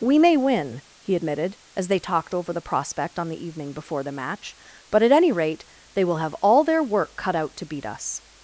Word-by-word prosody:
"We 265 Hz, +6 st, +5 dB
may 335 Hz, +1 st, +8 dB
win," 210 Hz, -, 0 dB, 0.2 s
he 190 Hz, -, -1 dB
admitted, 165 Hz, +2 st, -2 dB, 0.2 s
as 190 Hz, -1 st, -2 dB
they 195 Hz, -2 st, +3 dB
talked 170 Hz, 0 st, -2 dB
over 175 Hz, -1 st, -3 dB
the 170 Hz, -, -5 dB
prospect 170 Hz, +5 st, -3 dB
on 170 Hz, -, -4 dB
the 160 Hz, +1 st, -9 dB
evening 155 Hz, -4 st, -10 dB
before 150 Hz, -1 st, -6 dB
the 140 Hz, 0 st, -8 dB
match, 130 Hz, -2 st, -8 dB, 0.3 s
"but 215 Hz, +1 st, +5 dB
at 235 Hz, -, +6 dB
any 325 Hz, +4 st, +8 dB
rate 160 Hz, -5 st, -2 dB, 0.3 s
they 195 Hz, -2 st, +2 dB
will 170 Hz, -2 st, 0 dB
have 160 Hz, -1 st, -4 dB
all 230 Hz, +10 st, +6 dB
their 320 Hz, 0 st, +3 dB
work 215 Hz, -8 st, -1 dB
cut 185 Hz, -2 st, -2 dB
out 155 Hz, -3 st, -3 dB
to -, -, -8 dB
beat 150 Hz, -2 st, -9 dB
us. -, -, -5 dB
175 Hz, 230 wpm, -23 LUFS, 155-215 Hz, 0.3 s, may